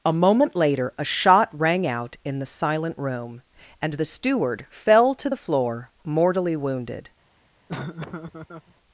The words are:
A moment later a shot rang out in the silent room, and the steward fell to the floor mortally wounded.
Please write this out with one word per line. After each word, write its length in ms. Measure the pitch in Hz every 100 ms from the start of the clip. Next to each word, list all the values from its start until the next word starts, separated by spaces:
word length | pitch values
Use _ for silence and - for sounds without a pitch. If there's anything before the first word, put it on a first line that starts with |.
A 100 | 165
moment 420 | 165 180 226 294
later 380 | 180 151 135 123 -
a 80 |
shot 440 | 143 - 196 190 226
rang 320 | 147 160 180
out 320 | 170 120 120 -
in 140 | 147 135
the 60 | 135
silent 500 | - 156 156 165 -
room, 460 | 139 123 120 120 _ _ - _
and 140 | 156
the 180 | 147 156
steward 540 | - 254 269 131 113 -
fell 460 | - - 214 254
to 160 | 262 277
the 100 | 254
floor 540 | - 143 120 117 120 _
mortally 500 | 156 151 175 185 180
wounded. 560 | 160 139 131 120 113 - _ _ _ _ _ _ 135 139 165 156 170 165 160 156 165 _ _ _